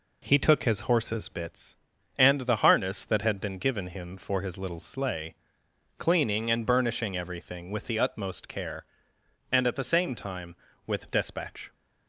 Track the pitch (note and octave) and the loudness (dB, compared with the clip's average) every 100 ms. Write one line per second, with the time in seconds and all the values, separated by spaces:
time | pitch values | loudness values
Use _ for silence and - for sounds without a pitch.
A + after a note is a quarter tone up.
0 | _ _ - C#3 - - - G#2+ - A#2 | _ _ 2 4 6 4 4 0 2 2
1 | - F2+ - F2+ E2 - - - _ _ | 2 -6 -6 -8 -8 -10 -20 -20 _ _
2 | _ - C3 C#3+ B2 A2 D#3+ D#3+ F#2+ - | _ 4 4 4 0 4 6 4 2 -4
3 | - G#2+ A2+ G2+ G#2 F#2+ C3+ A2+ F2+ F2+ | 0 2 2 0 -4 -2 -2 -2 -6 -6
4 | F2 F#2+ - G2 F#2 F2 F#2+ E2+ - - | -8 -10 -2 -2 -2 -4 -6 -6 -8 -4
5 | C3+ E2 D#2+ - _ _ _ _ _ _ | -2 -2 -8 -12 _ _ _ _ _ _
6 | - F3+ A#2+ G#2 A2+ A#2 A2+ B2+ B2 - | 2 2 2 0 0 0 2 2 2 -2
7 | G#2+ F#2 F2 F2 - F2 F2 G#2 - A2 | -4 -4 -4 -8 -8 -10 -4 -6 -2 0
8 | B2+ - G2 - - - E2+ D#2+ _ _ | 0 0 -6 -6 -10 -8 -6 -8 _ _
9 | _ _ _ _ _ C3 B2 A#2+ B2+ E3+ | _ _ _ _ _ 0 2 0 0 0
10 | F3+ A#2 G2+ F#2 F2 E2+ _ _ - G#2 | 0 -6 -6 -8 -10 -14 _ _ -4 -4
11 | - A2 - - E2 - - _ _ _ | 0 -2 -2 -6 -8 -12 -18 _ _ _